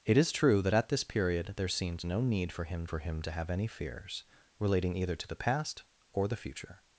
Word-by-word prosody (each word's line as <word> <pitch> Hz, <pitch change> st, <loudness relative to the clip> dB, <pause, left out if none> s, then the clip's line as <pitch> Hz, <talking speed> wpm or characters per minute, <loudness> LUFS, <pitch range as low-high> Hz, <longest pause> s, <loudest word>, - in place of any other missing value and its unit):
It 110 Hz, -, +6 dB
is 150 Hz, +2 st, +7 dB
true 120 Hz, -10 st, +6 dB
that 95 Hz, +1 st, +2 dB
at 110 Hz, +1 st, +5 dB
this 140 Hz, -, +2 dB
period 90 Hz, -2 st, 0 dB
there 95 Hz, -2 st, 0 dB
seemed 90 Hz, -2 st, -1 dB
no 90 Hz, +7 st, 0 dB
need 100 Hz, -9 st, +1 dB
for 85 Hz, -, -5 dB
him 85 Hz, 0 st, -6 dB
for 85 Hz, -1 st, -4 dB
him 80 Hz, 0 st, -5 dB
to 80 Hz, -, -4 dB
have 80 Hz, +1 st, -5 dB
any 95 Hz, +5 st, 0 dB
fears 110 Hz, -, -7 dB, 0.3 s
relating 95 Hz, -3 st, +2 dB
either 90 Hz, -2 st, 0 dB
to -, -, -7 dB
the -, -, -7 dB
past 145 Hz, +6 st, -1 dB, 0.3 s
or 100 Hz, 0 st, +2 dB
the 120 Hz, -, -2 dB
future. 65 Hz, -9 st, -11 dB
95 Hz, 230 wpm, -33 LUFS, 85-110 Hz, 0.3 s, is